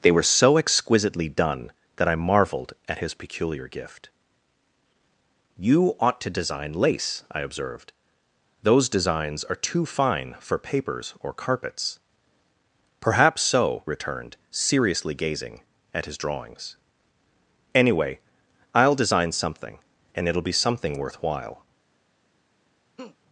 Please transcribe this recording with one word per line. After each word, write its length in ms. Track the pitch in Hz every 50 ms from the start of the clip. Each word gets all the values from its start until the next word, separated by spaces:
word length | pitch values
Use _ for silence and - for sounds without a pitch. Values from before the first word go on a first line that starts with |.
They 100 | - 90
were 120 | 85 82 80
so 340 | - - - 131 131 147
exquisitely 720 | 160 156 - - - - - 117 107 107 101 - 87 82 76
done 420 | 69 - 85 78 71 64 58 - _ _ _ _ _
that 100 | - 90
I 80 | 87 82
marveled 580 | 80 82 87 98 104 95 - - 67 64 - - _ _
at 120 | - 82 -
his 140 | 87 76 -
peculiar 540 | _ - - - - 87 82 78 67 65
gift. 420 | 65 - 67 62 - - - - - _ _ _ _ _ _ _ _ _ _ _ _ _ _ _ _ _ _ _ _ _ _ _ _ _ _ _ _ _
"You 400 | - 87 113 139 170 180 180 220 -
ought 200 | 117 120 - -
to 160 | - 101 87
design 360 | 95 85 - 80 69 73 73 76
lace," 500 | 87 120 156 - - - - - - _ _
I 100 | - 76
observed; 520 | 71 65 - - 69 64 60 - - - _ _ _ _ _ _ _ _ _ _ _ _ _ _ -
"those 260 | 104 117 139 131 -
designs 540 | - 98 85 90 80 80 78 73 73 76 -
are 240 | - - - -
too 180 | - - 170 165
fine 520 | - - - 135 131 92 71 65 64 62 -
for 180 | - - 92
papers 560 | 80 - - - 139 - - 65 60 58 - - -
or 140 | - 71 -
carpets." 680 | - - - 131 120 - - _ - - - - _ _ _ _ _ _ _ _ _ _ _ _ _ _ _ _ _ _ _ _ _
"Perhaps 440 | - - 107 - 139 160 - - -
so," 400 | - - 127 110 73 60 - _
returned, 520 | 76 76 - - 76 69 62 60 60 - _ _ _
seriously 640 | - - - - 139 139 123 98 82 - - 80 76
gazing 460 | - 85 80 78 65 64 60 55 - _ _ _ _ _ _ -
at 120 | 87 -
his 120 | 76 71 -
drawings. 580 | - 73 73 67 58 57 58 - - - - _ _ _ _ _ _ _ _ _ _ _ _ _ _ _ _ _ _ _ _
"Anyway, 460 | 127 127 127 101 80 76 69 67 - _ _ _ _ _ _ _ _ _ _ -
I'll 200 | 113 127 139 147
design 360 | 131 117 - 107 90 87 85
something, 480 | 85 - - 82 76 _ - 57 53 - _ _ _ _ _ _ _
and 140 | - 90 85
it'll 140 | 85 90
be 180 | 85 92 - -
something 400 | - 123 123 117 - 80 71 69
worthwhile!" 680 | 69 67 - - - 80 76 67 60 55 - - _ _ _ _ _ _ _ _ _ _ _ _ _ _ _ _ _ _ _ _ _ _ _ _ _ _ _ - 254 208 _ _ _ _